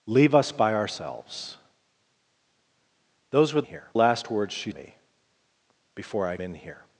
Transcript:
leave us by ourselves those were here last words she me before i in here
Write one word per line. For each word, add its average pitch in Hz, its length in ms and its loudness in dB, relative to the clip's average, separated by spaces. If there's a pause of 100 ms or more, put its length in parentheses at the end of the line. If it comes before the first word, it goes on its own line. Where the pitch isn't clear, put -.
leave 135 300 4
us 139 160 4
by 110 220 0
ourselves - 840 -8 (1700)
those 147 240 4
were 151 80 2
here - 320 -16
last 113 380 2
words 104 240 -2
she - 160 -10
me - 280 -16 (1000)
before 98 320 -6
i 90 140 -6
in 90 140 -8
here 78 300 -18 (140)